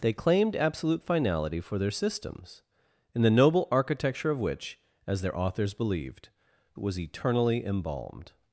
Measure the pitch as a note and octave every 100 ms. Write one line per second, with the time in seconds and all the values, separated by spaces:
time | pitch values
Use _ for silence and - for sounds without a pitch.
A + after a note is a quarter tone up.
0 | A2+ A2 - F#3 G#3+ - D#3 - D#3+ E3
1 | - E3+ A#2 E2 D#2 E2 - G2+ G2+ -
2 | - - - - F#2 - _ _ _ _
3 | _ A#2+ A2+ A2+ C#3+ F3 - B2+ C3 D3
4 | C#3 B2 D#3 C#3+ F#2 C#2 - - _ _
5 | - G2 F2+ D#2+ F#2 - G2+ - A2+ F2
6 | C2 - - _ _ _ _ - G2+ F2+
7 | D#2+ - C3 A#2+ A#2 A#2 - G2 E2 C#2+
8 | G#1 G1+ - _ _